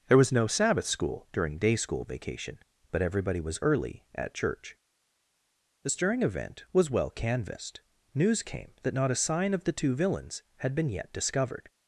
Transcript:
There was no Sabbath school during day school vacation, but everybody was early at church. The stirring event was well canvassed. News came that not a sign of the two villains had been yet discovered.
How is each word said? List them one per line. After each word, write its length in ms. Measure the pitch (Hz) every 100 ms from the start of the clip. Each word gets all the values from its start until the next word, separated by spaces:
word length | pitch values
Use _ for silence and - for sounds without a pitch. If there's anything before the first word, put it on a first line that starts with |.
| _
There 100 | 131
was 140 | 131
no 160 | 127 110
Sabbath 380 | - 220 147
school 420 | - - 78 - -
during 260 | - 80 78
day 180 | 104
school 280 | 113 - 69
vacation, 560 | - 64 - 62 - - _ _ _
but 100 | 85
everybody 380 | 87 98 95 87
was 200 | 80 -
early 420 | 151 143 62 - _
at 200 | - -
church. 420 | - - - - - _ _ _ _ _ _ _ _ _ _
The 60 | 139
stirring 360 | - 180 247
event 420 | 180 80 53 - -
was 180 | 185 160
well 180 | 110 67
canvassed. 720 | - 113 123 101 - - - _ _ _
News 260 | 131 196 226
came 300 | - 120 - -
that 120 | 127
not 180 | 123 135
a 60 | 123
sign 380 | - 165 196
of 100 | 190
the 80 | -
two 240 | 160 143 127
villains 460 | 190 95 67 - _ _
had 160 | 131
been 140 | 139 160
yet 240 | 90 -
discovered. 560 | - - 135 131 - - _